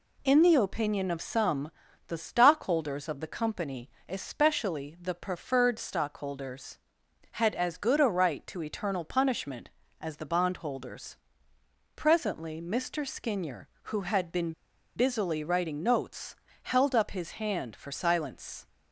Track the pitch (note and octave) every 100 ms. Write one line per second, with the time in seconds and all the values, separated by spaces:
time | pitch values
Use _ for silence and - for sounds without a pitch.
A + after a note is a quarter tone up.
0 | _ _ - C#4+ F4 D#4 G3 - G#3+ G#3
1 | F#3+ E3+ - A3+ G#3 C#3 D3 _ _ _
2 | _ E3 - - B3+ D#4 - E3 D#3 C#3+
3 | D#3 C#3 D3+ - A3+ G3+ D3+ C3 A#2+ _
4 | - F#3+ - - D4+ D4+ G3+ D#3 C#3+ E3+
5 | F3 E3+ - F3 - B3+ B3 A3 - F3+
6 | D3 - C#3+ C#3 C3+ C3 - - _ _
7 | _ _ _ - A3 F3 F3+ E3 A3 D4
8 | C4+ F3+ F3+ C#3 - F#3 D#3 - G3+ F#3+
9 | D#3 C4 C4+ A#3 - B2 - _ _ _
10 | D#3+ D3 C#3+ E3+ F3+ F3+ D#3 C3+ C3 A2
11 | - - _ _ _ _ _ _ _ -
12 | D#4 E4 A#3 - E3 D#3 E3+ A3+ B3+ -
13 | C#4 - A#3 G3+ D#3+ G#2+ - _ - G#3+
14 | F3+ G3+ E3+ F3+ E3+ D#3+ _ _ _ -
15 | C4 B3 F#3 D#3 D3+ F3+ E3 D3 G3 A#3
16 | A#2 - - - _ _ - B3+ C4+ B3
17 | G#3 F#3+ E3+ - G#3+ F#3 B2 - C#3+ -
18 | F3 F3 D3 - - - - _ _